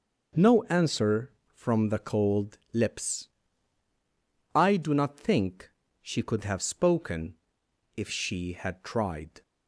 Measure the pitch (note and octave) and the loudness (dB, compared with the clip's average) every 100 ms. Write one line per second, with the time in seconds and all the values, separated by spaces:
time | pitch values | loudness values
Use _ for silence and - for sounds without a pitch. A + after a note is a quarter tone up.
0 | _ _ _ - G#3+ A#3 - F3 D#3+ - | _ _ _ 4 6 6 4 2 2 2
1 | G#2+ G#2+ B2 _ _ _ - A2 G#2+ G#2+ | 0 0 -4 _ _ _ 0 2 2 -2
2 | - G#2+ G2+ G#2 G#2 - _ A#2 A2 - | -2 0 2 2 -2 -12 _ -2 -2 -4
3 | - - - _ _ _ _ _ _ _ | -8 -8 -12 _ _ _ _ _ _ _
4 | _ _ _ _ _ - F#3 G3+ D#3 C#3+ | _ _ _ _ _ 2 4 2 2 0
5 | C#3+ - - E3+ F#2 - - _ _ _ | 0 -4 0 0 0 -6 -20 _ _ _
6 | - - - A2+ G#2 F#2+ - - F3+ E3+ | -8 -6 -4 -4 -4 -6 -6 0 0 0
7 | - E2+ E2 - _ _ _ _ _ - | -2 -8 -8 -12 _ _ _ _ _ -10
8 | G2+ - - F#2 F2 F2 F#2 F2+ - A#2 | -8 -8 -6 -6 -8 -6 -8 -8 -6 -4
9 | G2+ D#2+ D#2+ - _ _ | -4 -6 -12 -18 _ _